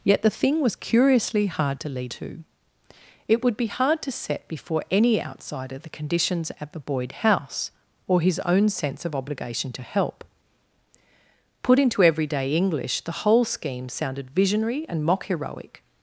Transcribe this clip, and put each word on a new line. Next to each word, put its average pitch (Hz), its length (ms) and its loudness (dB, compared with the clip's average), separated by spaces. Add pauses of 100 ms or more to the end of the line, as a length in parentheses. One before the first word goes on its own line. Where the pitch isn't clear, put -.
Yet 202 180 4
the 220 80 4
thing 285 320 0
was 254 140 2
curiously 233 720 2
hard 143 340 -2
to 151 80 -6
lead 127 240 -6
to. - 300 -10 (880)
It 226 140 4
would 240 140 2
be 240 100 -2
hard 277 360 0
to 269 100 -6
set - 360 -6
before 156 420 -4
any 220 320 4
outsider 131 560 -10
the - 120 -14
conditions 165 720 -2
at 151 120 -8
the 156 80 -8
Boyd 127 320 -4
house, - 580 0 (360)
or 180 140 4
his 165 200 2
own 196 280 2
sense - 360 -4
of 147 100 -2
obligation 131 580 -6
to 127 100 -12
help. - 420 -2 (1400)
Put 254 160 6
into 247 260 4
everyday 147 500 2
English 175 460 0
the - 240 -8
whole 226 220 4
scheme 127 420 -6
sounded 135 460 -6
visionary 220 540 0
and 156 160 -2
mock 175 220 0
heroic. - 580 -6 (180)